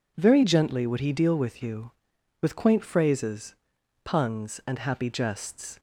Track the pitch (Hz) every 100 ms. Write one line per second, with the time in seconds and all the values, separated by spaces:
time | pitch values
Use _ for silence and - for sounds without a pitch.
0 | _ - 196 285 226 160 156 127 120 120
1 | 143 139 165 165 120 - 120 110 117 _
2 | _ _ _ _ 156 - 220 220 - 180
3 | 156 135 110 107 - _ _ _ _ _
4 | - 165 123 110 107 - - 127 123 127
5 | 123 - 117 101 - - - -